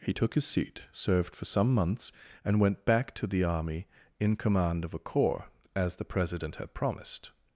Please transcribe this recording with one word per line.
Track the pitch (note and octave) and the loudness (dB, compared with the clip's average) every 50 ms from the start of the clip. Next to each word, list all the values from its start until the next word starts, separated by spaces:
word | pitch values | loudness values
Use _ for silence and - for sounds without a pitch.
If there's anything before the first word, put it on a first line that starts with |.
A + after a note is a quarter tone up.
He | - - F#2 | -4 -4 -2
took | - A#2+ A2 - | 0 -2 0 0
his | D3+ C#3+ | 0 0
seat, | - - - - - _ - - - | 0 0 -2 -2 -2 _ -18 -20 -14
served | - - - - F#2 F2+ E2+ - - | -8 -4 0 4 4 4 2 0 -6
for | - - | -8 -6
some | - - G#2 G2+ B2+ C3 | -2 0 2 2 4 4
months, | A2 F2 E2+ G#2+ - - - - - - - - - _ | 2 2 2 0 0 -2 -4 -4 -6 -20 -20 -20 -6 _
and | G#2 G2+ G#2+ | 0 4 4
went | G#2 G2 G2 - _ | 4 4 2 0 _
back | - A2+ A#2 C3+ - - | 2 2 2 2 -4 -6
to | - - | -6 -4
the | F#2+ G2+ F#2 F2+ | -2 0 0 2
army | E2+ E2+ E2 D#2+ E2 D#2 E2 G2 _ _ - - _ _ _ | 2 0 0 -2 -4 -4 -6 -8 _ _ -20 -20 _ _ _
in | G#2+ G#2 G#2+ | 0 0 0
command | - - A2+ G2+ F#2+ F2 E2+ E2+ E2+ E2+ | 2 2 2 2 4 2 2 0 -2 -4
of | F2+ - | -4 -6
a | - | -8
corps, | _ - - C#3+ B2 E2+ - - - - _ _ _ - _ | _ -4 0 2 2 2 0 -2 -8 -14 _ _ _ -8 _
as | G2 F#2 F2+ - | -2 -2 -2 -2
the | - - | -6 -10
President | _ - G2+ F2+ E2 F2 E2+ E2 D#2 - | _ -2 -2 0 0 -2 -6 -6 -8 -8
had | - G2 - _ | -8 -12 -10 _
promised. | - C#3 C3 F2+ - - - - - - - _ _ _ _ _ | -4 -2 -2 -2 -4 -8 -10 -10 -10 -10 -16 _ _ _ _ _